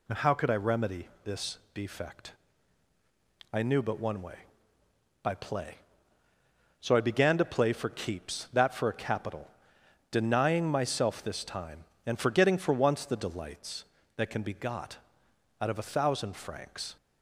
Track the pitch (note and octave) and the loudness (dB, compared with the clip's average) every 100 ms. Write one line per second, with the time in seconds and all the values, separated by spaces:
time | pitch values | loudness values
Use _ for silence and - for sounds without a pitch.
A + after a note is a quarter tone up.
0 | - A2 D3 C#3+ B2+ G#2+ G#2+ A2+ A2 F2+ | -6 2 2 4 2 2 2 0 0 -4
1 | E2+ - - G2 - - _ - G2+ - | -12 -12 -8 -6 -6 -10 _ -10 -10 -8
2 | F2 - - - _ _ _ _ _ _ | -12 -12 -20 -20 _ _ _ _ _ _
3 | _ _ _ _ - A2 A#2 C#3 A2+ A2 | _ _ _ _ -4 -2 2 2 0 -2
4 | A2+ G2+ F2 - - _ _ _ _ _ | -2 -4 -8 -14 -20 _ _ _ _ _
5 | _ _ - F#2+ - G#2 D#2+ - _ _ | _ _ -4 -4 -6 -6 -6 -16 _ _
6 | _ _ _ _ _ _ _ _ - A#2+ | _ _ _ _ _ _ _ _ 2 4
7 | A2+ A2+ C#3+ E3 E3+ - A#2 A#2 A2+ - | 4 4 4 4 0 2 2 2 -4 -4
8 | - F#2 - - - B2 C3 - A#2 - | -6 -6 -6 -10 -2 2 2 2 -2 -2
9 | - G#2 - D#2 - _ _ _ _ _ | -2 -2 -2 -10 -14 _ _ _ _ _
10 | _ A#2 A2+ A#2+ C#3+ E3+ E3 C#3+ B2 - | _ 0 4 4 4 2 2 0 0 2
11 | A#2 - G#2+ - - G2 E2 D#2 - _ | 0 0 -8 -6 -8 -8 -8 -14 -18 _
12 | - A#2 C3 A#2 F#3+ F#3 F3 B2+ C#3 D3 | -6 2 4 6 6 4 2 4 4 4
13 | - A2+ F#2+ F2 D2+ - - - - _ | -2 -2 -2 -6 -10 -10 -12 -12 -14 _
14 | _ - A2 A2+ G#2 G2 B2 A#2+ - - | _ -4 -2 -2 -4 -4 -6 -6 -8 -14
15 | _ _ _ _ _ _ A2 G#2 - D3 | _ _ _ _ _ _ -2 -2 -2 0
16 | D3 C3+ G2+ F#2+ - D#2 - - - - | 2 0 -4 -8 -10 -12 -14 -10 -12 -12
17 | _ _ | _ _